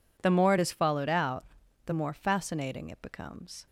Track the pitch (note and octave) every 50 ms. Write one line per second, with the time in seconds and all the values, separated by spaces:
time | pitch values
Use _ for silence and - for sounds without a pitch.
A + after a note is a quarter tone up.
0 | _ _ _ _ - F#3 F3+ F3+ F#3 F#3+ G3 F#3 F3 - - _ E3+ D#3 D3 C#3+
1 | C#3 D3 D#3+ F3 D#3 C3 B2+ - - - - - _ _ _ _ _ - E3+ D#3+
2 | D3+ D3 D3 - - G3+ G3 G3 - - E3+ D#3 C#3 C3 C3 - - - - _
3 | - - - - D#2+ - - - - - - - - _